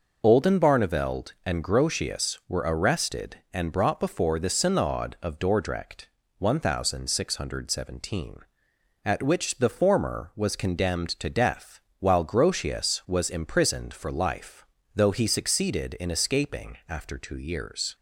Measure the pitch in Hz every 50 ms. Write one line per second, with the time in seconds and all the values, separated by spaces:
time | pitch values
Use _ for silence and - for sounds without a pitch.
0 | _ _ _ _ - 107 113 131 131 190 196 185 165 147 139 127 107 85 85 73
1 | 69 65 65 64 65 - - _ _ 92 90 85 76 82 98 123 147 165 - -
2 | - 62 50 - - - - - _ - 92 90 - 82 80 80 87 117 160 -
3 | - - - 60 52 52 - - _ _ - 92 85 82 78 90 104 147 160 -
4 | 196 180 - - 92 80 80 82 82 - - - - 180 196 170 101 73 65 60
5 | 58 62 - _ - 87 73 - - 92 104 104 82 - 64 53 50 _ - -
6 | - _ _ _ _ _ _ _ 92 101 135 160 - 90 69 62 64 - - 67
7 | 65 - - - 95 - - - 76 67 67 67 62 62 - 73 67 - 64 64
8 | - - 110 95 71 55 50 50 - _ _ _ _ _ _ _ _ _ _ _
9 | _ 104 101 - - 135 170 180 - - - - 123 117 - - 175 190 202 165
10 | 82 64 60 57 - - _ 104 104 101 - - - 95 90 80 95 92 90 87
11 | 85 82 - _ - 78 71 113 123 98 - - - - - - _ _ _ _
12 | - 95 92 87 82 80 - 113 147 185 180 - - 76 62 57 - - - -
13 | _ - 90 90 87 - 90 82 80 - - 175 160 - - 62 58 60 - -
14 | - 73 67 76 92 85 60 50 - - - - _ _ _ _ _ _ _ 101
15 | 104 104 92 - 110 104 - 107 - - - - 190 196 131 78 67 64 - -
16 | 90 90 82 - - - 131 139 143 - - 62 55 55 55 - _ - 82 76
17 | - - 69 64 - - 69 65 67 78 87 73 53 - - - - - - _